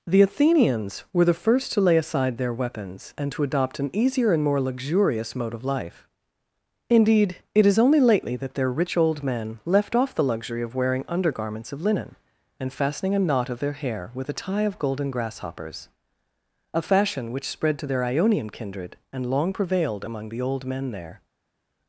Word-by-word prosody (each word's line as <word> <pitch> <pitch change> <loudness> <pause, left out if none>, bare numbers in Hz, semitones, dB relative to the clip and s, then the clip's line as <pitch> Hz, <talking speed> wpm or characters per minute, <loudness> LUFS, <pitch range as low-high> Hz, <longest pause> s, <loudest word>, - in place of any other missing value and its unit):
The 195 +3 +6
Athenians 200 - +3
were 175 -1 +5
the 175 - +5
first 230 +10 +1
to 205 - +2
lay 180 -3 +5
aside 135 -6 0
their 125 -2 -1
weapons, 110 -6 -7
and 140 -1 -3
to 150 - -2
adopt 135 -1 -1
an 140 -1 -3
easier 240 0 +2
and 155 -2 +2
more 145 -1 +2
luxurious 130 - 0
mode 120 -2 -4
of 115 +1 -9
life; 135 -10 -5 0.8
indeed, 220 -5 +4
it 210 -1 +6
is 200 +1 +4
only 270 +7 +6
lately 225 - +4
that 135 +1 -8
their 130 -2 0
rich 175 +7 -2
old 160 -3 +2
men 115 -4 -4
left 200 +6 +2
off 260 +2 +1
the 155 - +2
luxury 115 -2 -2
of 115 0 -7
wearing 130 0 -1
undergarments 125 -11 -3
of 145 +3 -8
linen, 210 -2 -1 0.4
and 130 0 -5
fastening 145 +8 -1
a 200 - +2
knot 135 -9 +1
of 120 - -6
their 145 +1 -2
hair 120 -10 -6
with 130 0 -6
a 145 - -4
tie 200 +3 -2
of 210 -1 -2
golden 140 0 -2
grasshoppers, 90 -10 -7 0.9
a 165 - +1
fashion 180 - +1
which 135 +2 -5
spread 155 -1 -1
to - - -7
their 135 -3 -1
Ionian 150 - +1
kindred 100 -4 -10 0.2
and 130 -2 -5
long 145 +8 +1
prevailed 180 - -1
among 110 -1 -8
the 115 +3 -7
old 130 +1 -3
men 130 0 -4
there. 85 -5 -11
140 Hz, 190 wpm, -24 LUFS, 125-185 Hz, 0.9 s, The